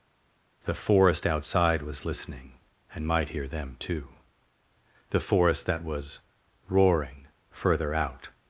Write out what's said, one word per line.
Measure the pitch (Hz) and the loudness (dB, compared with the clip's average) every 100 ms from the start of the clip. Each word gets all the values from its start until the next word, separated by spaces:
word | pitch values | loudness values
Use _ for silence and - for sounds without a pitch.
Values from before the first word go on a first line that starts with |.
| _ _ _ _ _ _ | _ _ _ _ _ _
The | - | -6
Forest | 85 - 101 92 82 85 | -4 2 6 6 4 0
outside | 78 - 92 85 82 | -2 0 2 2 2
was | 76 73 | -4 -6
listening | 82 - - 65 65 - _ _ _ | -6 -6 -8 -12 -16 -20 _ _ _
and | - | -8
might | 78 82 73 | 0 0 0
hear | 78 69 | -6 -6
them | 76 71 64 | -6 -8 -10
too | - 82 67 - _ _ _ _ _ _ _ _ _ | -6 -6 -8 -20 _ _ _ _ _ _ _ _ _
the | 98 | -2
Forest | - 98 87 80 - | 2 4 4 2 -2
that | 82 | -4
was | 82 73 73 - _ _ _ _ - | -4 -6 -6 -14 _ _ _ _ -2
"roaring | 95 95 82 69 69 67 _ _ | 4 4 4 -2 -12 -20 _ _
further | - 95 78 76 | -4 0 0 0
out." | 78 76 - - _ | -2 -2 -6 -20 _